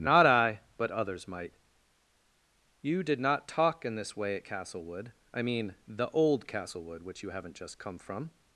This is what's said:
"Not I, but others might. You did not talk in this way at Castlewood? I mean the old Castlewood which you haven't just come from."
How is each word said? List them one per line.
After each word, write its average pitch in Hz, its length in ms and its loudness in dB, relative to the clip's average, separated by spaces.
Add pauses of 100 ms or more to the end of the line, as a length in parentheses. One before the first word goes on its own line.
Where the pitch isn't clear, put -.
"Not 160 240 8
I, 117 360 6 (160)
but 117 120 0
others 95 380 -4
might. 87 260 -8 (1300)
You 170 220 -2
did 147 160 0
not 139 280 0
talk 160 380 2
in 117 80 -2
this 107 240 -6
way 101 180 -2
at 92 80 -8
Castlewood? 92 720 -8 (180)
I 120 120 -4
mean 113 320 -2 (120)
the 113 220 -4
old 151 380 2
Castlewood 85 560 -8
which 90 180 -12
you 101 80 -8
haven't 90 260 -8
just - 220 -12
come 92 220 -10
from." 131 320 -8 (240)